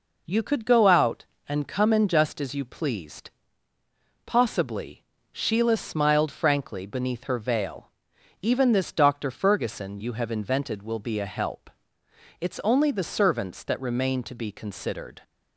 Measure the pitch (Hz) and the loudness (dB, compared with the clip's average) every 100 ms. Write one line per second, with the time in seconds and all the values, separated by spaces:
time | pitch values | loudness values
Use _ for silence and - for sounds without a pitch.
0 | _ _ - 202 220 285 220 240 202 170 | _ _ -4 -2 0 -4 4 6 8 6
1 | 123 - - _ - 147 139 - 220 220 | 4 0 -16 _ -4 -2 -2 2 4 4
2 | 202 160 151 - 135 143 127 - 151 107 | 4 4 2 -2 -6 -4 -6 -4 -4 -4
3 | 78 - - _ _ _ _ _ _ _ | -8 -16 -20 _ _ _ _ _ _ _
4 | _ _ - 240 247 - 131 107 73 76 | _ _ -2 0 2 0 -2 -4 -8 -14
5 | _ _ _ - - 226 233 226 - 156 | _ _ _ -8 -2 2 2 2 -2 0
6 | 151 151 156 - 156 143 - 95 98 123 | 2 4 2 0 2 2 -2 -10 -6 -4
7 | 127 123 - 123 113 117 92 69 - _ | -4 -4 -4 -4 0 -2 -2 -8 -18 _
8 | _ _ _ _ 214 247 254 214 175 - | _ _ _ _ -2 2 4 4 0 4
9 | 143 - 139 - 196 202 117 - 95 101 | 4 4 -6 0 0 2 -2 -4 -8 -6
10 | 113 113 113 110 98 135 143 104 104 113 | -6 -4 -2 -2 0 -2 -2 -6 -4 -6
11 | 110 107 98 110 95 53 - _ _ _ | -2 -4 -4 -2 -4 -4 -18 _ _ _
12 | _ _ - _ 175 - 208 262 294 208 | _ _ -20 _ -6 -2 0 2 2 0
13 | 165 - 196 120 95 - - 127 127 120 | -4 2 2 2 -4 -8 -6 -4 -2 -2
14 | 131 131 120 120 110 - 107 - 120 85 | 0 -2 -6 -6 -8 -6 -10 -6 -6 -6
15 | 69 - _ _ _ | -10 -16 _ _ _